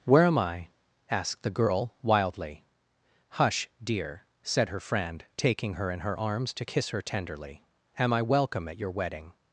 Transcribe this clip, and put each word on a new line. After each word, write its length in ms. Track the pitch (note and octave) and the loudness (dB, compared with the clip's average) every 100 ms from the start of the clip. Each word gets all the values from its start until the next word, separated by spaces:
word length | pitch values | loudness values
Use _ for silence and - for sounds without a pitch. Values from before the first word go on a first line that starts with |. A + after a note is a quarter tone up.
"Where 200 | - C#3+ | 8 8
am 120 | F3 D3 | 8 4
I?" 320 | F2+ F2 E2+ _ _ _ _ | 0 -4 -12 _ _ _ _
asked 340 | G2+ E2 - | -2 -2 -6
the 60 | A2+ | -4
girl, 440 | F#2+ A2 F#2+ B2 _ | 2 2 2 -2 _
wildly. 640 | A2+ G#2+ F#2 F2+ D#2+ D2+ _ _ _ _ _ _ _ | 4 4 4 -2 -10 -10 _ _ _ _ _ _ _
"Hush, 400 | - C3 - - _ | 2 2 2 -8 _
dear," 420 | A2+ G#2 D2+ E2 _ _ | -4 -4 -4 -10 _ _
said 280 | - - A2+ | -4 0 0
her 100 | G2 | -2
friend, 440 | - A2 E2+ E2+ - - | -2 -2 -2 -8 -12 0
taking 380 | B2+ A2 G#2+ | 0 0 -4
her 160 | F2+ F#2+ | -2 -2
in 80 | F2 | -2
her 200 | G2 F#2+ | -4 -2
arms 340 | G#2+ G#2+ B2+ | -2 -2 -4
to 100 | - | -6
kiss 260 | A#2+ C#3+ - | -2 -2 -2
her 120 | G#2+ | -6
tenderly. 640 | - G#2+ F2 D2 D2 C#2+ _ _ _ - | -4 -6 -6 -10 -12 -14 _ _ _ -2
"Am 160 | B2 | 0
I 100 | A#2 | 0
welcome 460 | A2+ C#3 C#3 F#2+ D#2+ | 2 2 2 -4 -6
at 80 | F#2 | -6
your 140 | G2 | -6
wedding?" 420 | F#2 F2 D#2+ E2 - _ | -2 -4 -6 -14 -20 _